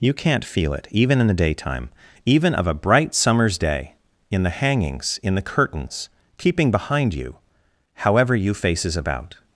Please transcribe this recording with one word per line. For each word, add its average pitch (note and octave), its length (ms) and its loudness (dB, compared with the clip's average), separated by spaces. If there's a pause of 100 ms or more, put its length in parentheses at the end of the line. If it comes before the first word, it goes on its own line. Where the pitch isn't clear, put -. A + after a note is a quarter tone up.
You C3 120 2
can't C#3+ 300 0
feel D#2 300 0
it - 180 -8
even B2 300 2
in A2+ 60 4
the G#2 60 4
daytime, D2 580 -2 (340)
even D3+ 300 2
of F2 100 -2
a E2+ 80 0
bright A#2 400 2
summer's A2+ 460 2
day, D2 340 -2 (380)
in F#2+ 100 0
the F2+ 80 2
hangings, F2+ 720 -2
in F#2+ 140 0
the G2 80 -2
curtains, - 680 -4 (280)
keeping E3+ 340 2
behind B2 420 0
you B1+ 220 -8 (680)
however A#2+ 340 4
you G2+ 200 0
faces E2+ 420 -2
about. D2+ 380 -6 (200)